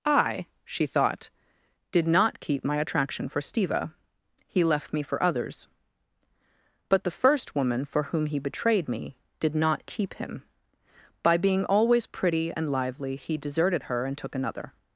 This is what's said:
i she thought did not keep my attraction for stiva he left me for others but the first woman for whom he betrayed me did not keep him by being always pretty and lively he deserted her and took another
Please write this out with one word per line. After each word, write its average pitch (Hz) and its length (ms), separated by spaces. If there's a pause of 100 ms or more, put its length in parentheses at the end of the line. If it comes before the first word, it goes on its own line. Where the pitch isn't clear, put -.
i 180 420 (180)
she - 200
thought - 440 (600)
did 170 160
not 180 320
keep - 240
my 147 140
attraction 147 520
for 147 120
stiva 165 520 (540)
he 175 160
left 156 300
me 151 100
for - 180
others 139 460 (1200)
but 190 140
the 180 80
first - 440
woman 127 300
for 151 180
whom 151 220
he 147 140
betrayed 160 500
me 95 280 (220)
did 151 160
not 156 300
keep - 300
him - 280 (800)
by 170 140
being 190 280
always 233 420
pretty 165 460
and 156 160
lively 135 460
he 156 220
deserted 160 460
her 123 220
and 135 120
took - 180
another 131 380 (220)